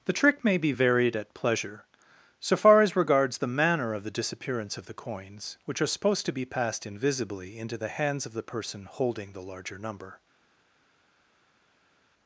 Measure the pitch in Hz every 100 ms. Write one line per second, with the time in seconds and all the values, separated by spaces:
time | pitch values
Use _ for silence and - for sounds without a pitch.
0 | - 185 285 285 226 185 151 120 127 123
1 | 120 110 104 - 123 113 101 104 _ _
2 | _ - _ _ - 185 214 214 208 185
3 | 151 139 135 - 127 131 165 165 117 107
4 | 104 104 110 120 - 120 104 - 95 -
5 | - 101 98 104 - - - - 147 -
6 | 202 196 - 131 127 131 117 - 107 101
7 | 135 131 104 98 92 113 113 113 107 -
8 | 147 143 120 110 - 120 - 104 92 -
9 | 127 110 98 98 95 92 92 95 110 98
10 | 95 - _ _ _ _ _ _ _ _
11 | _ _ _ _ _ _ _ _ _ _
12 | _ _